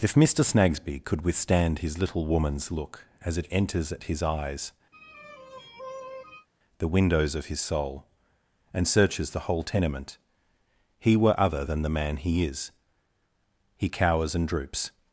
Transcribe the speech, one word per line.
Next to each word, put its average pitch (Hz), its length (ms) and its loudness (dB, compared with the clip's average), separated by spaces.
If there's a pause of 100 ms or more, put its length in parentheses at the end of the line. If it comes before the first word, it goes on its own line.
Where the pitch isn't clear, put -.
If 107 160 2
Mister 156 240 6
Snagsby 82 640 2
could 80 160 -2
withstand 85 580 2
his 80 200 -4
little 87 280 -2
woman's 78 460 0
look 78 320 -8 (200)
as 82 120 -2
it 85 140 -6
enters 90 400 0
at - 140 -10
his 80 180 -4
eyes, 73 480 -4 (2000)
the 82 100 -4
windows 82 440 2
of 76 120 -6
his 76 160 -8
soul, 69 480 -6 (640)
and 90 160 0
searches 92 420 4
the - 160 -6
whole 82 160 -2
tenement, 76 560 -2 (800)
he 113 160 6
were 107 240 4
other 78 260 2
than 76 200 -2
the 76 80 0
man 76 260 0
he 82 300 2
is. - 240 -8 (1040)
He 90 140 -2
cowers 82 440 2
and 85 140 2
droops. - 440 -4 (200)